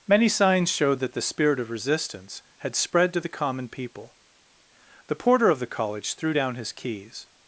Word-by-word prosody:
Many 210 +3 +6
signs 190 -4 +4
showed 140 -6 +2
that 130 -1 -4
the - - -4
spirit 150 -3 +1
of 120 -2 -5
resistance 115 -5 -4 0.2
had - - -6
spread 180 +1 +3
to 175 - 0
the 170 0 -7
common 130 -5 -4
people. 125 +1 -12 0.9
The - - -2
porter 245 -2 +4
of 155 - +2
the 125 - -5
college 105 -3 -4
threw 160 0 -2
down 135 -5 0
his 115 -3 -7
keys. 110 -3 -10
140 Hz, 185 wpm, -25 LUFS, 120-175 Hz, 0.9 s, Many